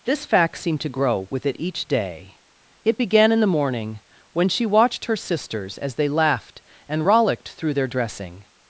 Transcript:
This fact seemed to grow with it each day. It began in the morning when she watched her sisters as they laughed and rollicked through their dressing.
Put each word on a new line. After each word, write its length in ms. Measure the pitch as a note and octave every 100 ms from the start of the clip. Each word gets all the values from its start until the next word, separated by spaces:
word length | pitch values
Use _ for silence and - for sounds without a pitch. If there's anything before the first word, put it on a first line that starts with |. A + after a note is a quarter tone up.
This 200 | - D4
fact 320 | - G3 E3 -
seemed 240 | F3 D3+
to 80 | D3
grow 400 | B2+ C3 G#2 F#2+
with 160 | C3+ C#3
it 100 | B2
each 260 | F3 - -
day. 540 | C3 F#2+ D#2+ F#2 _ _ _ _ _
It 140 | G#3+
began 360 | A3 A3 G#3+ A3
in 100 | A3+
the 60 | G#3
morning 540 | D#3+ C#3 B2 G#2+ A2 _ _ _
when 160 | E3+ F#3
she 160 | -
watched 400 | A3+ G#3 A#3+ -
her 120 | - A3
sisters 640 | - E3 - A2 G2 -
as 160 | C#3
they 140 | C3 D3
laughed 520 | D3+ D#3+ B2 - - _ - -
and 200 | D#3
rollicked 440 | D#3+ A3+ A3 - -
through 240 | - D#3
their 140 | C#3 C3
dressing. 580 | B2+ A2+ - F2+ F2+ - _